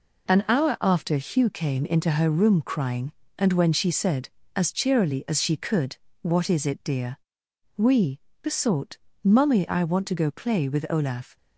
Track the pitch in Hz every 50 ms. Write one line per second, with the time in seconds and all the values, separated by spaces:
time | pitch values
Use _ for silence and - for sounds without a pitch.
0 | _ _ _ _ _ - 190 196 202 - 233 269 311 311 240 - - 190 185 165
1 | - - 156 139 139 - - 254 254 208 - - 160 147 135 131 147 - 170 165
2 | - 170 147 151 165 160 151 160 202 220 202 165 - - - 156 135 127 123 123
3 | 123 147 _ - - _ _ - 196 190 180 175 175 165 156 - - 180 160 -
4 | - 143 131 131 131 - _ - - - _ 196 180 - - - - 262 269 247
5 | 196 151 139 135 - - 160 - - - 160 - - - 226 180 135 131 - _
6 | _ - - _ - 170 165 175 170 - 185 151 143 143 - - _ - 139 127
7 | 123 123 131 _ _ _ _ _ _ _ _ _ _ _ _ - 208 247 269 247
8 | 190 139 135 - _ - _ _ - 302 - - - 247 180 139 - _ - _
9 | _ - _ _ - 196 208 254 285 302 269 202 165 - 180 175 180 156 175 190
10 | 190 - 185 160 160 151 - - - 240 226 185 143 135 135 147 151 - - 156
11 | 147 135 123 123 131 - _ _ _ _ _